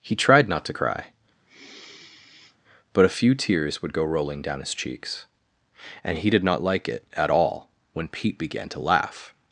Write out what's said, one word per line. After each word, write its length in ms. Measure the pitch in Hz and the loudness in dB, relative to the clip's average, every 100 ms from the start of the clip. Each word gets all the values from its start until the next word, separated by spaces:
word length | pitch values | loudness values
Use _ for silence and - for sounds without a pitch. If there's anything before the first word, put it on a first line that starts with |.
He 140 | - | -4
tried 340 | 107 - 139 113 | 0 6 6 6
not 160 | 78 | -2
to 80 | - | -4
cry. 360 | - 60 - - _ _ _ _ - - - - - - - - - - _ _ _ _ | -4 -4 -4 -12 _ _ _ _ -20 -20 -20 -20 -20 -20 -20 -20 -20 -20 _ _ _ _
But 120 | 98 | 4
a 140 | 92 - | 4 6
few 180 | 117 131 | 2 2
tears 460 | - 87 73 - | 2 0 0 -4
would 120 | 80 | -6
go 100 | 80 | -2
rolling 380 | 80 80 73 71 | -2 0 -2 -4
down 200 | 76 69 | -6 -8
his 140 | - | -8
cheeks. 520 | - 65 62 - - - _ _ _ _ _ - - | -8 -8 -10 -12 -14 -16 _ _ _ _ _ -20 -10
And 160 | - 80 | -6 0
he 120 | 104 | 2
did 120 | 104 | 2
not 200 | 92 82 | 2 0
like 260 | 92 95 - | 0 -2 -4
it 180 | 58 _ | -8 _
at 180 | - 76 | -2 2
all 400 | 76 78 - - _ _ | 2 2 -2 -14 _ _
when 160 | 82 82 | -8 -8
Pete 300 | - 107 - | -4 -4 -4
began 320 | 80 104 - | -8 -8 -10
to 100 | - | -6
laugh. 540 | 65 90 - - - _ _ | 0 0 0 -12 -20 _ _